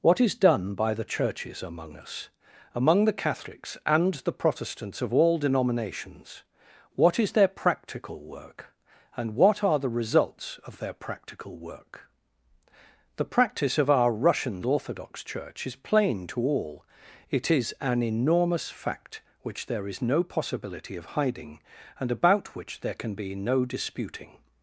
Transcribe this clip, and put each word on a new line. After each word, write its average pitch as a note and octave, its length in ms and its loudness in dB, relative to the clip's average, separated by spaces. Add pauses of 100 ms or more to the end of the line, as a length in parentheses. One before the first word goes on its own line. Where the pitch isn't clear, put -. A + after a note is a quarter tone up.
What F3 180 4
is A#3+ 140 4
done G#2 400 4
by G#2+ 220 0
the A2 100 -4
churches - 560 -4
among D#2+ 340 -10
us, - 340 -14 (440)
among E3 320 4
the G#3+ 80 2
Catholics - 720 -6
and E3 300 4
the D#3+ 160 -2
Protestants - 680 -2
of A#2 140 -2
all E3 240 4
denominations B2 1040 -2 (540)
what E3+ 240 4
is A3 140 0
their G3+ 140 6
practical - 720 -4
work? D2 540 -16 (420)
and A2+ 200 -4
what F#3 280 4
are E3+ 140 4
the C3 180 -2
results A#2+ 720 0
of - 140 -16
their G2 140 -6
practical - 680 -10
work? - 500 -14 (1080)
The D3 140 -4
practice - 460 2
of C#3+ 140 4
our B2 200 6
Russian A2+ 540 0
Orthodox - 560 -4
Church - 440 -10
is B2+ 100 -8
plain C#3 520 2
to - 120 -6
all. G#2+ 460 -2 (440)
It C#3 220 0
is C#3 300 2
an B2 240 0
enormous D#3+ 680 2
fact - 520 -8 (200)
which - 240 -8
there G#2 220 -4
is G2 120 -8
no C3 220 2
possibility G#2+ 760 -6
of E2+ 220 -8
hiding B2 420 -4 (380)
and B2 140 -2
about F3+ 420 2
which - 280 -12
there G#2+ 180 -6
can G#2 160 -4
be G2 180 -6
no B2 320 0
disputing. - 720 -8 (240)